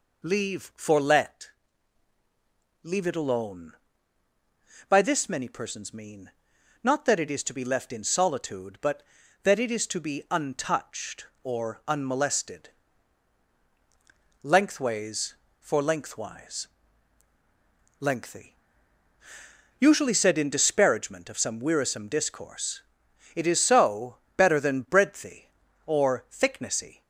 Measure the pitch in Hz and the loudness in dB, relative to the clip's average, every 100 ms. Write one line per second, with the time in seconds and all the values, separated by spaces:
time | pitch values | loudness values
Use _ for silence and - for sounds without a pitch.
0 | _ _ 160 208 196 175 - - - 151 | _ _ -4 -2 -2 -6 -12 -10 2 2
1 | 139 151 113 _ - _ _ _ _ _ | 6 4 4 _ -20 _ _ _ _ _
2 | _ _ _ _ _ _ _ _ 165 196 | _ _ _ _ _ _ _ _ -6 -4
3 | 175 165 143 120 107 92 80 - _ _ | -2 -2 0 -2 -2 -12 -18 -20 _ _
4 | _ _ _ _ _ _ _ - - 196 | _ _ _ _ _ _ _ -20 4 4
5 | 202 294 - 160 123 - 113 107 101 110 | 4 -2 -2 -6 -6 -10 -12 -10 -14 -14
6 | 107 101 92 _ _ _ _ _ 240 294 | -16 -16 -20 _ _ _ _ _ 0 2
7 | - 196 143 139 - 135 127 131 - 113 | 2 2 0 -4 -6 -6 -2 -2 -4 -8
8 | 101 - 185 131 - 98 95 104 147 143 | -2 2 2 0 -8 -12 -14 -4 -4 -4
9 | _ _ _ _ 190 202 240 233 - 180 | _ _ _ _ 2 4 2 -2 -4 -6
10 | 151 143 - 170 139 127 - 170 - - | -6 -8 -2 -2 -2 -8 -2 -2 -2 -14
11 | - - - _ 131 117 113 110 - 151 | -12 -14 -18 _ -6 -4 -4 -8 -4 -4
12 | 135 131 143 - - 85 - _ _ _ | -2 -2 0 -2 -6 -16 -20 _ _ _
13 | _ _ _ _ _ _ _ _ _ _ | _ _ _ _ _ _ _ _ _ _
14 | _ _ _ _ 143 180 202 - 127 107 | _ _ _ _ 4 4 4 -4 -4 -2
15 | 107 104 - - _ _ - 151 143 160 | -6 -8 -8 -10 _ _ -2 0 2 -2
16 | - - 101 87 - - - _ _ _ | -6 -12 -12 -14 -14 -12 -12 _ _ _
17 | _ _ _ _ _ _ _ _ _ _ | _ _ _ _ _ _ _ _ _ _
18 | 139 123 - 95 - _ _ _ _ _ | -4 -4 -8 -18 -20 _ _ _ _ _
19 | _ _ - - - - _ _ 285 302 | _ _ -20 -20 -20 -20 _ _ 4 6
20 | 285 196 196 156 143 135 - - 190 110 | 2 2 2 2 -2 0 0 4 4 4
21 | - 92 87 107 123 113 135 160 127 120 | -4 -14 -14 -6 -4 -4 -2 0 0 -6
22 | 104 151 - - 73 - - - _ _ | -4 -4 -4 -8 -16 -8 -8 -8 _ _
23 | _ _ - - 165 165 - 247 143 104 | _ _ -12 -2 0 2 6 6 6 0
24 | 123 - _ - 190 151 139 131 120 190 | -10 -14 _ 4 4 6 2 -2 4 4
25 | 196 - 98 - _ _ _ _ - 151 | 4 -2 -16 -18 _ _ _ _ -2 2
26 | 135 123 _ - 269 - 104 - - - | 2 0 _ -2 -2 -2 -8 -8 -8 -20